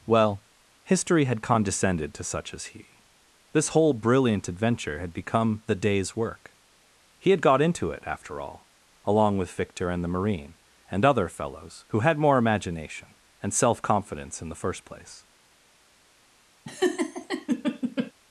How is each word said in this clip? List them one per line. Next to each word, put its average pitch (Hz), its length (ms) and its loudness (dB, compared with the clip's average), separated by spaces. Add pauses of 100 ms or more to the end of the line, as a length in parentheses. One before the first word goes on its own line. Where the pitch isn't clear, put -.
Well, 107 380 4 (400)
History 175 420 2
had 120 180 -2
condescended 95 720 0
to - 80 -12
such - 320 -8
as - 180 -14
he; - 300 -20 (500)
this 156 160 2
whole 156 240 4
brilliant 113 560 2
adventure 95 480 -2
had 82 160 -8
become 113 540 0
the 107 80 0
day's 98 400 0
work. - 400 -8 (640)
He - 100 2
had 196 140 4
got 135 180 6
into 156 300 0
it 67 120 -10
after - 380 -10
all, - 260 -14 (380)
along 104 320 4
with 90 160 -4
Victor 90 380 -4
and 90 120 -2
the 87 80 -4
Marine 90 440 -4 (340)
and 98 160 0
other 120 240 4
fellows 73 600 -12
who 110 100 -2
had 151 180 2
more 147 220 4
imagination 95 680 -2 (340)
and 101 100 -4
self 117 300 2
confidence 87 580 -4
in 82 80 -10
the 78 60 -10
first - 280 -8
place. - 440 -20 (3000)